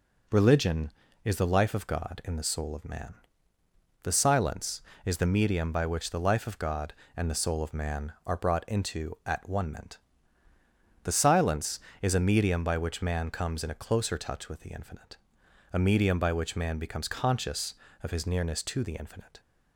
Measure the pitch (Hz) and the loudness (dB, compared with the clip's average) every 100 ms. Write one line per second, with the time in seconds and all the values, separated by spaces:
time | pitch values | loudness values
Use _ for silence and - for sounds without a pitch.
0 | _ _ _ 107 107 143 92 80 76 _ | _ _ _ 6 8 6 4 0 -4 _
1 | _ _ 110 92 90 92 107 107 - 80 | _ _ -4 0 4 4 4 -2 -4 -6
2 | 80 85 - 80 - - 78 76 78 78 | -6 -10 -6 -4 -4 -4 -6 -8 -10 -12
3 | - - _ _ _ _ _ _ _ _ | -12 -16 _ _ _ _ _ _ _ _
4 | - - 139 139 80 - - - - - | -2 2 4 4 2 -2 -8 -8 -14 -8
5 | - 85 87 101 107 90 82 82 82 82 | -4 2 4 4 4 2 0 0 0 -2
6 | - 85 90 113 - 98 78 76 73 - | -4 -2 2 2 -2 -6 -4 -4 -6 -12
7 | - - 85 73 - 80 78 78 76 73 | -16 -4 -2 0 -2 -2 -2 -4 -4 -4
8 | 76 - - 87 90 85 - 104 95 80 | -8 -10 -6 -2 0 0 0 -4 -2 -6
9 | 78 - - 85 - 95 85 - - - | -8 -8 -6 -6 -4 -4 -4 -8 -14 -20
10 | _ _ _ _ _ _ _ _ _ _ | _ _ _ _ _ _ _ _ _ _
11 | - - 143 175 131 76 - - - - | -2 4 6 6 4 0 -4 -10 -14 -4
12 | 98 90 92 107 101 85 82 82 82 - | 0 4 4 4 4 2 0 0 -2 -2
13 | 90 82 82 - 85 82 80 82 - 113 | -2 -2 -4 -4 -4 -4 -6 -8 -2 -2
14 | 113 82 - 67 - 78 - 82 - - | 0 -6 -6 -10 -10 -12 -12 -14 -14 -18
15 | _ - _ _ _ _ _ 90 92 104 | _ -20 _ _ _ _ _ 2 4 6
16 | 101 90 85 85 80 - 82 80 82 82 | 4 4 2 0 -2 -2 -4 -4 -6 -6
17 | - - 127 123 - - - - - _ | -8 -2 0 0 -2 -6 -8 -10 -20 _
18 | 87 85 80 90 85 82 - - - 78 | -6 -4 -2 0 -2 -4 -4 -4 -4 -6
19 | 80 - - - _ _ _ | -10 -16 -20 -20 _ _ _